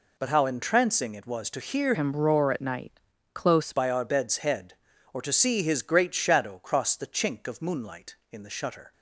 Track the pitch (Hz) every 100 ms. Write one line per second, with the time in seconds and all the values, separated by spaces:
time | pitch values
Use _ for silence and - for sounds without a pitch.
0 | _ _ 123 151 135 123 - 233 240 -
1 | 120 104 120 117 104 139 - 277 277 156
2 | 143 143 156 151 139 - 135 127 - _
3 | _ _ _ - 180 165 - - 127 127
4 | 113 139 117 - 147 120 90 - _ _
5 | _ 131 - 131 254 226 160 143 - 165
6 | 180 - - 156 110 95 - 143 120 -
7 | 135 - 202 113 - 113 165 160 107 85
8 | - - _ 110 101 - 135 - - _